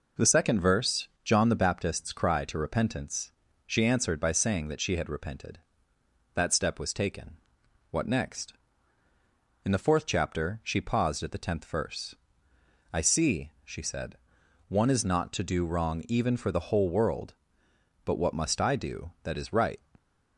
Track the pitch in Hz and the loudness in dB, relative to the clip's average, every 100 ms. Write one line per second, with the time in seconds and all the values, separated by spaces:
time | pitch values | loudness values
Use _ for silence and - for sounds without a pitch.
0 | _ - 123 156 160 110 90 98 123 - | _ 0 4 4 4 4 4 4 2 -4
1 | - _ - 107 113 110 95 87 85 80 | -8 _ 4 6 6 6 2 2 -2 -4
2 | - - 92 80 71 78 76 113 113 71 | -8 -2 0 2 -2 -4 -2 0 0 -2
3 | 73 - - _ _ _ - - 113 123 | -8 -8 -10 _ _ _ -4 0 2 2
4 | - 78 82 80 117 95 76 73 - 85 | 0 0 0 0 0 -2 -4 -4 -2 -2
5 | 78 73 82 69 - - _ _ _ _ | -2 -6 -8 -10 -14 -18 _ _ _ _
6 | _ _ _ - 87 - 90 - - - | _ _ _ -2 0 2 0 -2 -8 -2
7 | 101 - 71 - _ _ _ _ _ 80 | -4 -4 -16 -20 _ _ _ _ _ -4
8 | - 127 90 - - _ _ _ _ _ | 0 -2 -2 -8 -14 _ _ _ _ _
9 | _ _ _ _ _ _ 98 98 - 156 | _ _ _ _ _ _ -2 0 4 2
10 | - 87 76 - 80 113 - 101 - 117 | 2 0 0 -2 -4 -4 -4 -4 0 0
11 | 82 73 82 - - 82 - 82 - - | 0 -2 -6 -6 -4 -6 -4 -6 -6 -10
12 | - - _ _ _ _ _ _ _ 85 | -14 -16 _ _ _ _ _ _ _ 0
13 | 82 - 160 82 69 _ - - - 67 | 2 4 2 0 -6 _ -14 -10 -8 -8
14 | 62 - _ _ _ _ _ 95 120 127 | -10 -12 _ _ _ _ _ 2 4 2
15 | 95 90 - - 85 90 85 85 82 82 | 2 0 0 -6 -2 0 0 0 0 -2
16 | - 120 120 120 107 85 - 107 95 90 | -2 0 0 0 0 -2 0 2 4 2
17 | 110 64 - _ _ _ _ _ _ _ | 2 0 -8 _ _ _ _ _ _ _
18 | - 82 85 78 80 - 104 135 76 52 | -2 2 2 0 -2 0 0 0 -4 -8
19 | 85 _ - 73 71 107 95 - _ _ | -12 _ -6 -6 0 0 0 -4 _ _
20 | _ _ _ | _ _ _